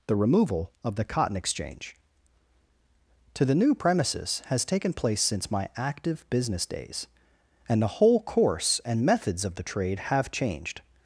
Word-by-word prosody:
The 110 - +2
removal 105 - +2
of 115 -4 -4
the 110 - -2
Cotton 100 - -1
Exchange 90 - -5 1.4
to 140 - +2
the 135 +1 +3
new 255 - +5
premises 180 -7 0
has 130 -3 +1
taken 190 -1 -1
place 110 -8 -1
since 95 -8 +1
my 95 -2 -3
active 145 +5 -4
business 115 -9 -1
days, - - -8 0.6
and 115 -2 +3
the 110 - +2
whole 220 - +5
course 230 +1 +2
and 120 +1 -1
methods 105 - +1
of 95 -4 -6
the 90 - -8
trade 95 +1 -4
have 135 +7 -1
changed. - - -4
120 Hz, 155 wpm, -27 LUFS, -, 1.4 s, new